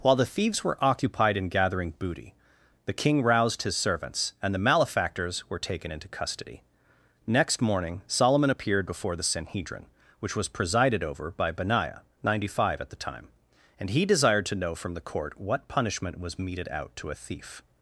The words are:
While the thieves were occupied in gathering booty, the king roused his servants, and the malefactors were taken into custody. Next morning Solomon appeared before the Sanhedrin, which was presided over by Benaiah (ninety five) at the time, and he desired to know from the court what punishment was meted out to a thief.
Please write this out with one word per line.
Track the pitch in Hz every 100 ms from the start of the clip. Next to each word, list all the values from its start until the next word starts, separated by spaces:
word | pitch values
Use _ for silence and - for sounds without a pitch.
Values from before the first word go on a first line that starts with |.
While | 131
the | 131
thieves | 123 - 220 208
were | 175 -
occupied | 135 127 131 - 107 101
in | 92
gathering | 98 95 92 87 -
booty, | 95 82 58 _ _ _ _ _
the | -
king | - 147 151
roused | 117 117 117 -
his | 107 -
servants, | 104 82 65 - - _
and | 98
the | 95 110
malefactors | 165 143 - 87 - 87 87 -
were | 90
taken | - 87 85
into | 76 -
custody. | - - - - - _ _ _ _ _ _ -
Next | 120 160 -
morning | 113 98 82 92 -
Solomon | - 123 143 143
appeared | 131 - 98 90
before | 87 101 85
the |
Sanhedrin, | - 85 80 101 85 50 - _ _ _
which | 107 107
was | 101
presided | - 92 113 135 107
over | 80 69 78
by | - 85
Benaiah | 87 92 117 78 - _ _
(ninety | 110 107 101 -
five) | 104 69
at | 65
the | -
time, | - 60 - _ _ _ _ _
and | 95
he | 123 196
desired | 185 131 104 95
to |
know | 101 87 82
from | -
the | 85
court | - 92 76 -
what | 98 131 -
punishment | 143 113 - 92 80
was | 87 -
meted | 92 90 87
out | 76 -
to | - 78
a | 73
thief. | - 78 - - _ _